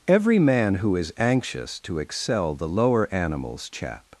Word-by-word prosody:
Every 210 +4 +5
man 125 - +4
who 100 0 0
is 85 -2 -4
anxious 115 - -1
to - - -6
excel 75 0 -2
the 80 +3 -6
lower 110 +5 +2
animals 75 -9 -4
chap. - - -10
100 Hz, 155 wpm, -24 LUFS, 80-125 Hz, -, Every